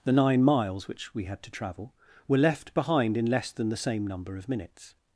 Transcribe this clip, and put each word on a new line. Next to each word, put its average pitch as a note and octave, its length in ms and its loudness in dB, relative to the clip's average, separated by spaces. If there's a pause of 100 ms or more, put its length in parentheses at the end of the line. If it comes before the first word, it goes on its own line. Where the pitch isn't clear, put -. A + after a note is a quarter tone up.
The C3 80 0
nine C3+ 320 6
miles A2 440 2
which - 260 -12
we G2+ 120 -6
had G2 180 -10
to - 80 -16
travel G2 420 -10 (340)
were C3+ 120 4
left D3+ 340 0
behind C3+ 440 2
in A#2 100 0
less A#2+ 240 0
than A2 180 -4
the A2 80 -4
same G#2+ 300 -4
number F#2+ 280 -8
of F#2+ 140 -10
minutes. - 460 -8 (200)